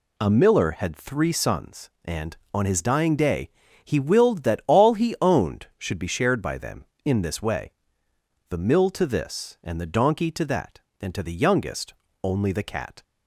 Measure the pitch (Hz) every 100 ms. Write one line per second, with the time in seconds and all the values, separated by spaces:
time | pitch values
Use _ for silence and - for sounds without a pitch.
0 | _ _ 104 107 202 190 82 80 90 -
1 | - 139 165 160 - 104 - - - _
2 | - 82 78 - _ 101 98 90 120 143
3 | 165 151 147 78 - _ _ _ - 147
4 | 135 214 240 202 123 104 - 165 220 208
5 | 233 - 180 165 80 57 - _ - 87
6 | 87 - 123 123 80 67 53 52 - _
7 | 147 117 82 - 110 98 50 _ _ _
8 | _ _ _ _ _ 87 95 165 190 -
9 | 165 101 - - - - 85 82 85 110
10 | 135 156 165 - 147 123 - _ _ _
11 | 95 95 85 85 151 196 62 - - _
12 | _ _ 95 98 101 92 - 78 62 -
13 | _ _